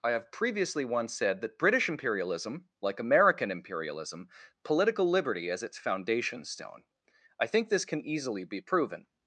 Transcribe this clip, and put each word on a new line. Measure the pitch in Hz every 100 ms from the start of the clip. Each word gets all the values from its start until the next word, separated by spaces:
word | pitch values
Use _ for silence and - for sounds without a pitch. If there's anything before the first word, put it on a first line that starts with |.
I | 120
have | 117 -
previously | - 233 208 180 151
once | 127 120 113
said | - 104 95
that | 110 -
British | 180 247 -
Imperialism, | 110 123 101 90 85 107 151 _ _
like | 98 98
American | 117 147 196 - 107
Imperialism, | 92 92 87 80 73 78 85 90 - - _
Political | - 156 208 214 180
Liberty | 180 147 90 85
as | 92
its | 110 -
foundation | 120 98 92 113 117 92
stone. | 71 - - - _ _ _ _ _ -
I | 117
think | 220 226
this | 196
can | - 156 135
easily | 151 131 101
be | 90 101
proven. | - 185 95 85 - _